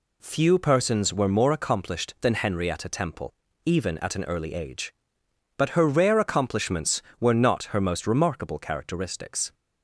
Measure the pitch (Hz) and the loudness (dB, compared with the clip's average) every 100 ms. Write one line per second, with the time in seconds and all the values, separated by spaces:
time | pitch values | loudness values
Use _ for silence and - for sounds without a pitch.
0 | _ _ - - 165 180 151 131 - 110 | _ _ -10 0 4 4 4 2 4 0
1 | 95 90 98 101 135 151 - 110 87 85 | 0 0 2 4 2 2 -2 -2 -2 -8
2 | - - 123 110 107 85 87 76 - - | -8 -4 -2 0 -2 -2 -4 -4 -8 -6
3 | 90 - 65 _ _ _ 165 170 104 80 | -6 -6 -14 _ _ _ -2 0 0 -4
4 | 92 98 - 85 80 87 73 64 - _ | -6 -6 -4 -6 -6 -8 -8 -10 -12 _
5 | _ _ _ _ _ - 139 175 160 139 | _ _ _ _ _ -2 0 4 4 6
6 | 190 220 208 151 131 110 - 87 - - | 4 4 2 0 0 -2 -2 -2 -2 -4
7 | - _ 120 117 123 90 - 104 95 87 | -6 _ 2 4 4 2 -2 0 0 0
8 | - 123 170 131 - 78 - 76 - 87 | 0 2 2 0 -8 -8 -6 -6 -6 -8
9 | 92 - - - - _ _ _ | -6 -8 -10 -6 -6 _ _ _